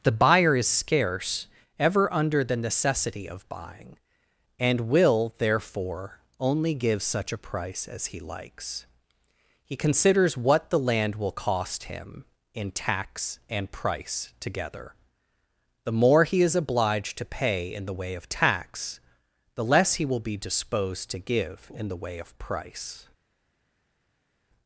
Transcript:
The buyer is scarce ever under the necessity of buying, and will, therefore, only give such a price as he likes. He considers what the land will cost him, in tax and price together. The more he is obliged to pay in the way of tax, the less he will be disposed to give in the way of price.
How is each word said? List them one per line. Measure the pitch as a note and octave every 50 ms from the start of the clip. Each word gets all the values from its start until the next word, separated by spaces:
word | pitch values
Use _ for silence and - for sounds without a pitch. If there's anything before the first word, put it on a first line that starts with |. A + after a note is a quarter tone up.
| -
The | D#3
buyer | A2+ A2 C3 C#3 E3+ F#3 F3 D#3+ C#3+
is | B2+ A#2
scarce | - - - - - D#3+ D3 A2+ F2+ F2+ G2 - - - - - - _ - _ _ _ -
ever | C#3+ E3 G3 G3+ G3 -
under | F3+ E3 D#3 D#3 D3+ D3 C3+
the | A#2+ B2+
necessity | A#2 A#2 A2+ - - - C#3 C#3 - - A#2+ G2+ G2+ F#2+ E2+
of | F2 F#2 -
buying, | _ F#2 F2+ E2+ E2+ F2 - - - - _ _ _ _ _ _ _ _ _ _ _ _ _
and | B2 B2 B2 A#2+ A#2 A2+
will, | C3 E3 F#3 D3+ A#2 A2 A2+ A2+ -
therefore, | _ A#2 G#2+ A2 A2 - - - G#2 F#2 F#2 E2+ F2 F#2+ G2 - _ _ _ _ _
only | C3 B2+ C#3+ D#3 D#3 E3 D#3
give | B2+ A#2+ A#2 A2 G2 -
such | - - A2 G2 -
a | -
price | G#2 - - - F#2 F2 F#2+ F#2+ - -
as | - - - -
he | - - E2+
likes. | E2 D#2+ E2+ F#2 - - _ - - - - - - _ _ _ _ _ _ _ _ _ _ _ _ _ _ _ _
He | _ C#3
considers | C3 - D#3 C#3+ - - G3 F#3+ G3 F#3 E3 -
what | B2+ A#2 B2+ D3 E3 - -
the | - D3+
land | C3 B2 A#2 A2 G#2+ G#2+ G#2
will | G#2 G#2 F#2+
cost | - - - - F#2+ F2+ F2+ - - - -
him, | - - F2 E2 F#2 - - C3 _ _ _ _ _ _
in | A#2 G#2 G2
tax | - - - - G2+ F#2+ G2 - - - - - - - _ -
and | A2+ G2+ G2 F#2+
price | - - - G2+ F2 D2 - - - - - - _ _
together. | - A2 F#2+ F#2+ E2+ D2+ - - B1 - - _ _ _ _ _ _ _ _ _ _ _ _ _ _ _ _ _ _
The | A#2+ A2+
more | A2+ A#2+ B2 C#3+ D#3+ E3
he | - - F3+
is | F3 E3+ D3
obliged | F3+ D3+ - B2 A#2+ A2+ G#2 G#2+ G#2+ G2 - - -
to | A#2+
pay | - - - C#3 A#2+ G2+ F2+ F2 F2+ G#2+
in | G#2 G2
the | G2 F#2+
way | F#2 F#2 F#2 F#2
of | F2 -
tax, | _ - - E3 C#3+ G2+ F2 - - - - - - - - _ _ _ _ _ _ _ _ _ _ _
the | - A2+
less | A2+ C#3 E3 F#3+ - -
he | - D#3+
will | C3+ C3 A#2+
be | A2 A2+ G#2
disposed | G2 - F#2+ - - - - - G#2+ G2 F#2+ F2+ - - -
to | - F#2+
give | F#2+ - A#2+ A2+ F#2 D#2 - - - - -
in | - A2
the | G2+ F#2
way | F2 F2 F2+ F2
of | E2+ E2 - _ _
price. | - - G2 D#2+ F2 F2+ - - - - - - - _ _ _ _ _ _ _ _ _ _ _ _ _ _ _ _ _ _ _ _ _ _ _ _ _ _ _ _ _ _ _ _